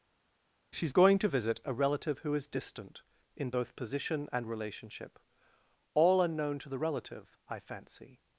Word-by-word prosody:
She's 160 Hz, -5 st, -2 dB
going 190 Hz, +7 st, +8 dB
to 210 Hz, -, +2 dB
visit 115 Hz, -, 0 dB
a 130 Hz, -, -3 dB
relative 140 Hz, +2 st, 0 dB
who 150 Hz, -2 st, -2 dB
is 145 Hz, -1 st, -3 dB
distant -, -, -8 dB, 0.3 s
in 135 Hz, -3 st, -4 dB
both 125 Hz, -1 st, -3 dB
position 140 Hz, +4 st, -3 dB
and 125 Hz, -1 st, -2 dB
relationship 110 Hz, -2 st, -8 dB, 0.8 s
all 180 Hz, +4 st, +7 dB
unknown 150 Hz, -4 st, -1 dB
to 140 Hz, -, -12 dB
the 135 Hz, -, -4 dB
relative, 160 Hz, 0 st, -5 dB
I -, -, -6 dB
fancy. -, -, -14 dB
145 Hz, 150 wpm, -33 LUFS, 125-160 Hz, 0.8 s, going